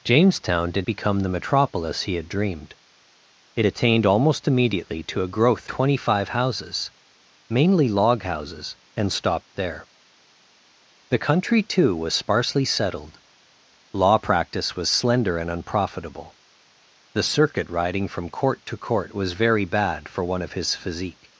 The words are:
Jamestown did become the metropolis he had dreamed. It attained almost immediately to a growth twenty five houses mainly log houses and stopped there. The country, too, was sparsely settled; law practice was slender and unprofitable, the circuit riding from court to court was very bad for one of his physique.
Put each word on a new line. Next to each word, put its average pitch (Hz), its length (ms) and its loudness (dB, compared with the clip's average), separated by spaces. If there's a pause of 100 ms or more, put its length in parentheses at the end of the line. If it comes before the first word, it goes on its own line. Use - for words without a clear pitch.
Jamestown 120 680 4
did 92 160 -2
become 101 360 0
the 95 100 0
metropolis 92 720 0
he 90 140 -4
had 80 120 -6
dreamed. 92 460 -4 (800)
It 113 100 2
attained 113 400 2
almost 113 440 4
immediately 104 560 0
to - 180 -4
a 92 60 -2
growth 107 420 2
twenty 139 300 0
five 101 340 0
houses - 640 -4 (560)
mainly 151 400 4
log 107 360 2
houses 78 520 -8 (200)
and 101 160 0
stopped 85 420 -2
there. 85 320 -6 (1200)
The 123 100 2
country, 190 420 2
too, 127 340 2
was 80 160 -4
sparsely 123 520 0
settled; 82 560 -4 (720)
law 98 240 6
practice 90 580 -2
was 85 140 -4
slender 120 480 2
and 85 100 -4
unprofitable, 85 880 -4 (800)
the 104 80 0
circuit 120 480 0
riding 90 380 -2
from 87 220 -8
court - 360 -2
to - 100 -8
court 104 380 -4
was 95 200 -4
very 110 300 2
bad 87 440 -2
for - 160 -4
one 90 180 -2
of 82 120 -8
his 87 200 -4
physique. 87 640 -8